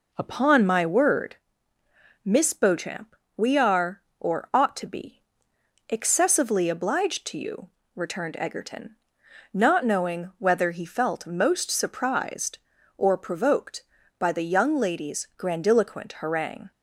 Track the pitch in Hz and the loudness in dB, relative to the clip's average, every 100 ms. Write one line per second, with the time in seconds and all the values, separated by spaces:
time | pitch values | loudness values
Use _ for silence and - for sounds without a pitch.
0 | _ - - - 277 285 190 185 165 196 | _ -10 -10 0 4 6 6 2 2 2
1 | 285 156 - - _ _ _ _ _ _ | 2 2 -4 -14 _ _ _ _ _ _
2 | _ _ 196 233 311 - 208 170 - - | _ _ 0 2 2 2 2 2 -4 -12
3 | - _ _ - 226 285 240 185 175 196 | -16 _ _ -2 0 4 4 2 0 -6
4 | _ _ 170 165 - 254 285 - 180 - | _ _ -4 -4 0 2 2 -2 -10 -10
5 | - _ _ _ _ _ _ _ - 226 | -12 _ _ _ _ _ _ _ -8 -4
6 | - - 359 - 233 202 170 165 180 302 | 0 2 4 2 2 2 0 -2 -2 0
7 | 392 - - 151 - - - _ _ - | -2 -4 -8 -8 -8 -10 -16 _ _ -10
8 | 170 - 170 - 170 - - - - _ | -8 -6 -8 -6 -6 -6 -12 -14 -16 _
9 | _ _ _ - _ 190 240 359 233 196 | _ _ _ -20 _ 2 4 4 2 0
10 | 180 170 180 _ 190 180 175 170 170 - | 0 -4 -10 _ 2 2 0 -2 -8 -2
11 | 247 160 165 175 247 359 - - 196 - | -2 -2 -6 0 0 0 -2 -4 -4 -4
12 | 254 240 - - - - _ _ _ - | -2 -2 -4 -8 -8 -10 _ _ _ 0
13 | 196 185 - 170 254 269 - - _ _ | 2 2 -2 0 2 2 0 -18 _ _
14 | _ _ 175 170 165 185 262 302 202 165 | _ _ -2 0 2 2 4 2 0 -2
15 | 151 - - _ 185 165 175 233 202 - | -6 -8 -10 _ -6 0 4 4 4 -6
16 | - - 156 160 156 - 196 _ | -14 -8 -4 -4 -4 -10 -18 _